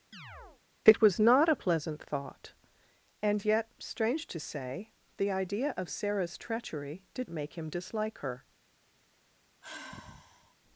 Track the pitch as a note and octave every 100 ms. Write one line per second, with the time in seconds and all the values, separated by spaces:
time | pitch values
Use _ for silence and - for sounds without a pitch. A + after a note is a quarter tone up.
0 | _ C6+ B5+ - E4 - _ _ - G#3+
1 | G#3+ - G#3+ C4 D#4+ G#3 F#3+ D#3+ D#3+ D3+
2 | - C#3 C#3 - - - _ _ _ _
3 | _ _ G#3+ G#3 G#3 G#3+ - _ - -
4 | A3 D4 - D#3+ - D3 B2+ C#3+ G#3+ _
5 | _ - G3+ F#3+ F#3 G#3 C4 - F3+ -
6 | G3+ G#3 F3 - - A3+ - D3+ C#3+ E3+
7 | _ - A3 E3 D3 - D#3+ F3 - G#3+
8 | G#3+ - C#3 B2 _ _ _ _ _ _
9 | _ _ _ _ _ _ - D#4 C4+ -
10 | - - - - _ _ _